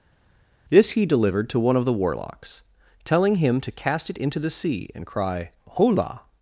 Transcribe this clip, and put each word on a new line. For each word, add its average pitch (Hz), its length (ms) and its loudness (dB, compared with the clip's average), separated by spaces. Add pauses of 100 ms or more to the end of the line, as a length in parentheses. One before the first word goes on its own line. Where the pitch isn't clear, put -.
(680)
This 196 220 6
he 214 140 0
delivered 110 440 2
to 123 100 0
one 123 180 2
of 123 80 0
the 127 80 0
warlocks, 80 680 -4 (440)
telling 190 300 2
him 135 260 2
to - 100 -10
cast - 380 -6
it 180 80 -10
into 143 220 -4
the 156 100 -4
sea 131 440 -6
and 85 120 -12
cry 92 460 -6 (140)
"Hola!" 180 560 0 (200)